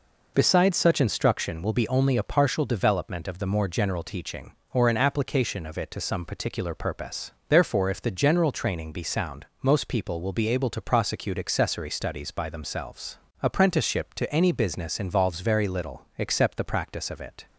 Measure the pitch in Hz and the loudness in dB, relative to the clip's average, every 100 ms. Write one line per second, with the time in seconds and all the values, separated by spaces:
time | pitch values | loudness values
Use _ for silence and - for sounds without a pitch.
0 | _ _ _ - - 180 190 175 170 - | _ _ _ 2 4 6 4 4 2 4
1 | 113 - 127 - - 82 98 107 110 131 | 2 4 2 2 -4 -2 0 0 2 2
2 | 139 123 - - 143 - 127 110 113 95 | 4 2 2 2 2 2 -2 2 2 2
3 | - 87 85 90 95 104 98 - 101 90 | -2 -6 -6 -4 0 0 0 0 0 0
4 | - 92 - 71 - _ _ 127 120 113 | -4 -8 -8 -10 -12 _ _ 2 4 4
5 | 139 143 131 139 120 95 78 80 80 101 | 2 0 0 0 0 -4 -6 -6 -6 -6
6 | - 92 87 - - - 87 80 95 - | -4 -4 -4 -6 -6 -4 -4 -2 -4 -4
7 | - - - _ _ 156 175 104 95 95 | -8 -8 -12 _ _ 4 4 0 0 0
8 | 117 92 139 175 160 - 110 85 80 78 | -4 2 2 4 2 0 -4 -4 -6 -8
9 | 82 - 82 69 - _ 131 147 - 120 | -4 -4 -4 -8 -16 _ 2 2 2 -4
10 | - 85 92 92 107 127 127 - - 120 | -2 -4 -2 0 0 0 -2 -4 2 2
11 | 104 107 - 90 - - 113 - 76 - | 2 -4 -4 -4 -2 0 0 0 -6 -4
12 | 92 73 71 - 82 80 76 90 64 - | -4 -4 -8 -6 -6 -6 -6 -6 -8 -12
13 | - - _ _ 131 - 185 156 - 92 | -16 -16 _ _ -2 4 4 4 0 -2
14 | - - - 151 180 123 101 - 82 - | -4 -6 -2 2 2 2 0 0 -6 -4
15 | 95 98 92 85 101 107 101 92 78 67 | 0 2 2 0 0 2 2 -2 -4 -10
16 | _ - 110 - 127 - - 95 82 82 | _ -6 -4 2 0 0 -2 -2 -4 -8
17 | - 73 62 - - | -8 -8 -10 -14 -20